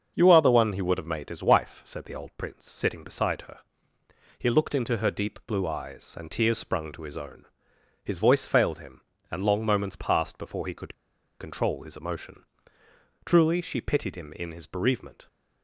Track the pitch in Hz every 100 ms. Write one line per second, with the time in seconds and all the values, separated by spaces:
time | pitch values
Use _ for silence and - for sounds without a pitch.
0 | _ - 180 165 143 120 110 98 90 87
1 | 80 80 71 85 98 113 - - - -
2 | - 69 71 - 87 - - - 98 82
3 | 78 - 101 82 - - _ _ _ _
4 | _ _ _ _ 123 127 - 135 120 113
5 | 107 90 107 - - 104 87 76 69 69
6 | - - 80 - 113 113 - 85 78 73
7 | 76 76 71 62 - _ _ _ _ _
8 | - 87 110 139 - 131 95 78 71 65
9 | _ _ _ 87 104 104 110 101 98 -
10 | - 85 80 - - 92 85 87 80 -
11 | _ _ _ _ 82 - 113 71 76 76
12 | 82 85 - - _ _ _ _ _ _
13 | _ _ - 175 160 175 - 123 - 147
14 | - 85 76 76 85 82 82 90 107 127
15 | 69 - - _ _ _